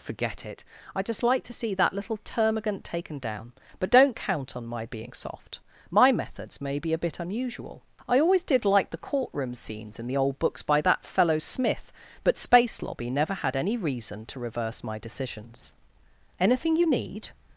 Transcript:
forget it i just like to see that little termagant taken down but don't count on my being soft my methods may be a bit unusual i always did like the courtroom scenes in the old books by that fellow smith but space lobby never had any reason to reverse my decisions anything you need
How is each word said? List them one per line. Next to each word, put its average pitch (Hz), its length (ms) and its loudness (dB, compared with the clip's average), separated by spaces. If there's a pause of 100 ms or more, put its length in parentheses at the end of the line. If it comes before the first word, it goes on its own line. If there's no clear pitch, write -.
forget - 460 -6
it - 160 -10 (320)
i 190 80 -2
just - 180 2
like 247 220 2
to - 100 -2
see 214 220 2
that 180 180 2
little 202 320 -4
termagant 220 560 0
taken 170 380 -6
down 113 340 -8 (240)
but 190 140 0
don't 254 240 8
count 147 400 -4
on 120 100 -6
my 117 220 -6
being - 260 -8
soft - 460 -8 (320)
my 233 200 6
methods 117 480 -4
may 143 200 -2
be 160 120 -2
a 160 120 0
bit 165 160 -4
unusual 226 640 -6 (260)
i 254 100 6
always 349 240 4
did 254 220 2
like 202 240 4
the - 80 -6
courtroom 143 560 -4
scenes 107 460 -4
in 120 80 -4
the 127 100 0
old 139 220 2
books - 240 0
by 151 180 2
that 131 240 0
fellow 165 320 2
smith - 560 0 (320)
but - 140 2
space - 440 4
lobby - 280 -6
never 143 240 0
had 135 240 -2
any 175 180 0
reason 123 520 -2
to - 120 -8
reverse 117 460 -4
my 110 140 -4
decisions 113 760 -6 (680)
anything 254 380 2
you 339 120 4
need 214 440 -2 (240)